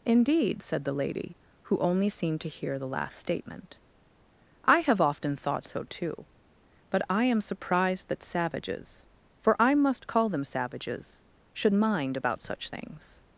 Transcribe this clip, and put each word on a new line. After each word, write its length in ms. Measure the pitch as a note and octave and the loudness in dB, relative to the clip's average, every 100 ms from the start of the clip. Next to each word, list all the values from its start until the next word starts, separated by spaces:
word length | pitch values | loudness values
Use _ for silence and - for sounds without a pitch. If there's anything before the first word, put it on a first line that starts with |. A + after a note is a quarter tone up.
"Indeed," 560 | - A#3 A#3+ E4 G#3+ - | 4 4 6 4 2 -2
said 240 | - D#3 | -4 -4
the 80 | C#3+ | -2
lady, 440 | C#3 C#3 - - - _ _ | -2 -2 -4 -8 -12 _ _
who 160 | - - | -2 2
only 300 | F3 F#3 G3+ | 2 2 0
seemed 320 | - E3 D#3 | 0 -2 -2
to 80 | D#3+ | -6
hear 280 | - C#3 C3+ | -6 -6 -4
the 100 | C3+ | -4
last 300 | C#3+ C#3+ - | -4 -6 -8
statement, 640 | - E3+ - - - - _ _ _ _ _ _ _ _ | -4 -4 -6 -16 -16 -20 _ _ _ _ _ _ _ _
"I 160 | - D#4+ | 4 4
have 200 | D#4+ G3+ | 4 4
often 340 | D3+ D3 D3 | 4 2 -4
thought 280 | C#3+ C#3+ C#3+ | -2 -2 -4
so 200 | - - | -4 -8
too, 440 | - - E3+ - - _ _ _ _ _ _ | -8 -6 -6 -6 -14 _ _ _ _ _ _
but 120 | F#3+ - | -2 0
I 160 | G3 | 2
am 160 | B3+ A3+ | 2 2
surprised 680 | - G3 - F3+ F#3 F#3 - | -2 -8 0 2 2 -2 -6
that 120 | - | -6
savages, 840 | - F3 E3+ - - - - - - _ _ _ | -2 -2 -2 -2 -6 -8 -10 -20 -20 _ _ _
for 180 | - - | 2 4
I 180 | A#3+ | 4
must 320 | D4 C#4 B3+ - | 6 2 0 0
call 200 | A#3 A3+ | 0 2
them 140 | D#3 | -2
savages, 800 | C#3 C3 B2 - - A#2 - - _ _ _ | -2 -4 -4 -6 -8 -8 -10 -20 _ _ _
should 220 | - G#3+ | 0 2
mind 440 | G3+ A3 F#3+ C3+ C3 | 4 2 0 -2 -2
about 240 | B2+ - | -2 -4
such 300 | - - - | -6 -10 -8
things." 560 | - - D3+ - - _ | -10 -12 -16 -20 -20 _